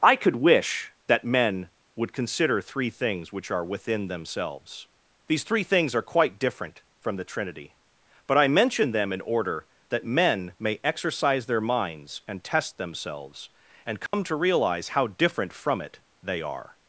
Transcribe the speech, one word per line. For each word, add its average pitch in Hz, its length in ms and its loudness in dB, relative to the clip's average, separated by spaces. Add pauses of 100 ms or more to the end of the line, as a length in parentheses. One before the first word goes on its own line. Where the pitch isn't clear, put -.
I 240 120 8
could 170 220 2
wish 127 560 4 (120)
that 117 180 2
men 113 460 0 (260)
would 113 160 -4
consider 127 480 0
three 127 300 -4
things 101 460 -4
which 95 180 -6
are 90 140 -2
within 98 420 -4
themselves. 82 800 -8 (420)
These 156 160 0
three 214 200 0
things 170 300 2
are 113 220 -2
quite 139 240 4
different 104 420 -4 (200)
from 101 160 -2
the 90 60 -6
Trinity, 80 520 -8 (500)
but 135 120 4
I 143 100 6
mention 180 440 4
them 104 200 0
in 95 80 -4
order 92 460 -2 (240)
that 117 160 -2
men 117 520 0
may 110 280 -2
exercise 143 600 0
their 117 140 0
minds 98 680 -4
and 98 160 -8
test - 360 -2
themselves 76 720 -10 (360)
and 113 140 -6
come 202 240 -4
to 160 120 -4
realize 135 540 2
how 135 180 0
different 107 440 0
from 120 300 -2
it - 180 -14 (220)
they 92 180 -4
are. 69 360 -8 (120)